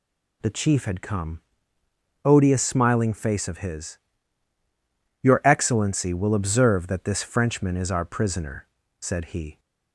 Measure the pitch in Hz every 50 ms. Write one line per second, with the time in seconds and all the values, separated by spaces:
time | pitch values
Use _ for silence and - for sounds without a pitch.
0 | _ _ _ _ _ _ _ _ - 107 - - - 156 151 127 - 110 92 90
1 | - - 107 92 80 80 82 80 _ _ _ _ _ _ _ _ _ _ _ _
2 | _ _ _ _ _ 143 147 147 139 139 135 123 - - - 135 123 117 123 117
3 | 117 110 104 - - 113 104 98 - - 87 - 95 92 80 76 78 - - _
4 | _ _ _ _ _ _ _ _ _ _ _ _ _ _ _ _ _ _ _ _
5 | _ _ _ _ - 131 127 - - 135 151 - - - 127 110 104 101 98 -
6 | - 92 87 87 98 104 107 104 98 98 98 123 127 120 101 90 85 92 98 87
7 | _ 104 98 - - - - 120 120 117 - - - 92 90 90 92 90 98 87
8 | 85 - - - 113 101 87 92 80 71 69 - _ _ _ _ _ _ _ _
9 | - - 98 87 85 - - 87 78 76 - _ _ _ _ _ _ _